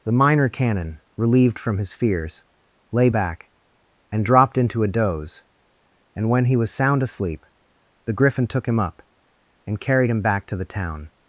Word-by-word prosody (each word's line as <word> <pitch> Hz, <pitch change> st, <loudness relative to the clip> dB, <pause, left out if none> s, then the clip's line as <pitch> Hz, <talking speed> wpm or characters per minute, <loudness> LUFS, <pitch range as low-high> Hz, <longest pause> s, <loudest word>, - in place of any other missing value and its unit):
The 110 Hz, -, -4 dB
Minor 140 Hz, +2 st, +4 dB
Canon, 100 Hz, -, -3 dB, 0.2 s
relieved 120 Hz, +1 st, +3 dB
from 110 Hz, -4 st, -3 dB
his 100 Hz, -2 st, -4 dB
fears, 85 Hz, -, -3 dB, 0.5 s
lay 125 Hz, +2 st, +4 dB
back, 95 Hz, -8 st, -2 dB, 0.6 s
and 110 Hz, 0 st, -1 dB
dropped 130 Hz, +2 st, +5 dB
into 115 Hz, -3 st, 0 dB
a 105 Hz, -, +2 dB
doze; 95 Hz, -8 st, -3 dB, 0.7 s
and 110 Hz, +3 st, -2 dB
when 125 Hz, +1 st, +3 dB
he 130 Hz, +1 st, +3 dB
was 115 Hz, -3 st, +1 dB
sound 135 Hz, 0 st, +2 dB
asleep 95 Hz, -10 st, -4 dB, 0.6 s
the 115 Hz, -, -3 dB
Griffin 130 Hz, -1 st, +2 dB
took 130 Hz, 0 st, -4 dB
him 115 Hz, -2 st, 0 dB
up, 95 Hz, -6 st, -4 dB, 0.6 s
and 105 Hz, 0 st, -5 dB
carried 130 Hz, -2 st, +2 dB
him 110 Hz, -2 st, -1 dB
back 100 Hz, -2 st, 0 dB
to 105 Hz, -, -7 dB
the 95 Hz, 0 st, -6 dB
town. 80 Hz, -6 st, -8 dB
115 Hz, 170 wpm, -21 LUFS, 100-125 Hz, 0.7 s, dropped